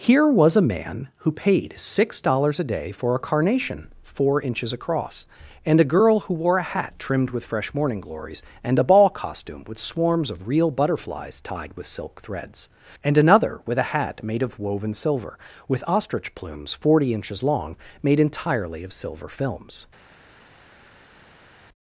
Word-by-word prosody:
Here 280 +5 +6
was 165 - +6
a 210 - +6
man 135 -5 -4
who 160 - -1
paid 190 +5 0
six 210 +2 +6
dollars 145 +3 +1
a - - 0
day - - -5
for 120 -1 -2
a 125 - 0
carnation 185 - -1
four 140 +1 0
inches 120 -3 -3
across; 120 - -5 0.4
and 160 0 +4
a 155 -5 +4
girl 215 +4 +5
who 190 - -5
wore 175 +2 +1
a 180 -3 -3
hat - - -5
trimmed 130 0 -1
with 120 -1 -6
fresh 110 -2 -5
morning 140 -9 -2
glories, 80 -2 -10 0.2
and 125 +1 +1
a - - +5
ball 195 +2 +8
costume 70 - -7
with 110 0 -12
swarms 165 +6 +1
of 95 +4 -12
real 160 +5 +2
butterflies 145 +1 -3
tied - - -11
with - - -11
silk - - -5
threads; - - -7 0.4
and 145 0 +1
another 170 +9 +6
with 120 +2 -3
a 130 - -1
hat 150 -6 -3
made 110 +3 -4
of 125 -5 -4
woven 105 +1 -5
silver, 135 -1 -1 0.3
with - - -2
ostrich - - -1
plumes 75 -1 -6
forty 150 -5 +3
inches 100 -1 -5
long 145 +2 -2 0.2
made 145 0 +3
entirely 110 - -1
of 95 0 -8
silver - - -5
films. - - -5
140 Hz, 170 wpm, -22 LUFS, 115-165 Hz, 0.4 s, ball